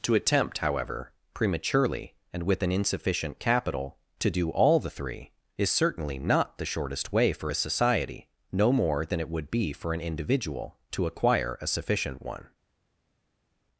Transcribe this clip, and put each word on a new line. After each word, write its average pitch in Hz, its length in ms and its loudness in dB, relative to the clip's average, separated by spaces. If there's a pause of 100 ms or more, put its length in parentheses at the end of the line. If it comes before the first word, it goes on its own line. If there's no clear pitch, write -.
To 117 120 2
attempt, 110 440 2
however, 65 520 -2 (220)
prematurely, 87 800 0 (180)
and 87 100 -4
with 92 200 2
an 90 80 2
insufficient 90 680 0
capital, 76 580 -2 (220)
to 104 120 2
do 85 180 0
all 143 300 4
the 87 100 -4
three, 62 420 -8 (260)
is 101 120 0
certainly 76 480 0
not 110 400 0
the 80 80 -4
shortest 71 480 -4
way 107 200 4
for 76 180 -4
a 73 60 -2
society, 80 720 -2 (220)
no 104 200 4
more 82 340 2
than 85 140 0
it 78 100 -2
would 80 220 -4
be 101 220 0
for 82 200 -4
an 82 80 -2
individual, 80 760 -2 (140)
to 92 140 0
acquire 82 540 0
a - 80 -6
sufficient 78 540 -2
one. - 280 -10 (1300)